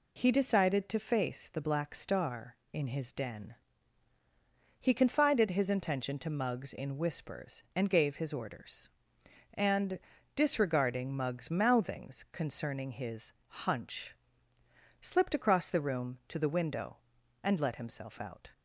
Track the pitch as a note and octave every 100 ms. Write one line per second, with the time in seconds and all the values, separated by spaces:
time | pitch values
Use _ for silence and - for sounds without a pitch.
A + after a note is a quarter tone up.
0 | _ - B3+ B3+ C4 G#3 F#3 G3 F#3+ A3
1 | - A3+ C#3+ - - D#3+ D3+ D3 D3 -
2 | - G3 D3+ A#2+ A#2 - _ D#3 C3+ C3+
3 | B2 - B2+ G#2+ G#2 A#2 _ _ _ _
4 | _ _ _ _ _ _ _ _ - A#3+
5 | B3+ - D4 C4+ G#3+ F3+ F#3 G3 - C#3
6 | C3 C#3 D#3+ D3 B2+ B2 C3+ - C#3 C3+
7 | E3 - - C2 - - - F3 G3 F3
8 | D3 - D#3 D3 A2 - - - - _
9 | _ _ - - _ - G3+ G3 G3 F#3
10 | - - _ - D4+ - F#3 D#3 B2+ B2
11 | B2+ C3+ B2+ B2 - E3+ A3 B3 F#3 F2
12 | - - - - D#3 - D3+ C#3 C3+ A2+
13 | A#2+ A2+ - _ _ - - C3 - -
14 | - - _ _ _ _ _ _ - _
15 | - F4+ F4+ C4 - F#3 - E3+ C#3+ B2+
16 | B2 B2+ _ D#3+ D3 E3+ D#3+ A#2+ F2 -
17 | _ _ _ _ G3 F#3+ C#3 - A#2 -
18 | G#2+ - G2+ - - _